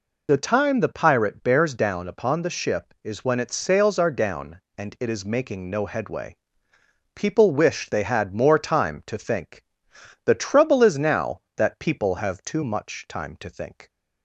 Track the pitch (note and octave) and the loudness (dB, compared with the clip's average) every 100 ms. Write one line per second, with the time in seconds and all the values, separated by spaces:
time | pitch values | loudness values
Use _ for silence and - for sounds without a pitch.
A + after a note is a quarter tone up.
0 | _ _ - C#3 - B3 C#4+ C4 D#3 - | _ _ 0 0 2 2 2 2 0 2
1 | E3 C3 G#2 - B2+ C3 E3 A#2+ G#2+ F2+ | 4 4 2 -2 2 2 2 0 -2 -2
2 | F2+ - A#2+ D#3+ E3+ - - F2+ _ _ | -8 -6 -4 -2 -4 -6 -4 -4 _ _
3 | - G#2 B2+ B2 A#2+ - - F#3+ G#3 F#3+ | -12 -6 -2 -2 -4 -6 0 2 2 2
4 | E3+ B2+ G#2+ D#2 C#2+ F2 _ - G2+ - | -2 0 -2 -2 -10 -18 _ -12 -12 -6
5 | A#2+ A2 G2 A#2+ C3 G2 F2+ G#2 G2+ A#2 | -6 -6 -4 -4 -4 -10 -6 -4 -4 -6
6 | G#2 D#2 G#1+ - _ _ _ _ _ _ | -8 -10 -10 -16 _ _ _ _ _ _
7 | _ - G#3 G3+ G#3+ C3+ D#3 - - G#2+ | _ -6 -2 4 4 6 2 2 -4 -2
8 | F#2+ A#2+ G2+ G2+ C3+ D#3 - D#3 F2+ D2 | 0 -2 -2 2 4 4 2 0 0 -6
9 | - - - G#2 D#2 - _ _ _ - | -10 -10 -4 -4 -6 -20 _ _ _ -20
10 | - _ - A2+ - C#4 D#4 C4+ A3+ C#3 | -20 _ 0 0 4 4 4 6 4 4
11 | D3+ A2+ B1+ - _ - G#2+ _ - D3 | 0 0 -2 -8 _ -2 -2 _ -6 -2
12 | G2 F2+ G2+ F#2 - D#3 C#3 G#2 - - | -2 -2 -4 -6 -6 -6 -4 -6 -8 -16
13 | - G2 D2+ F2 F2 - E2 - - _ | -12 -10 -10 -12 -16 -12 -14 -14 -20 _
14 | _ _ | _ _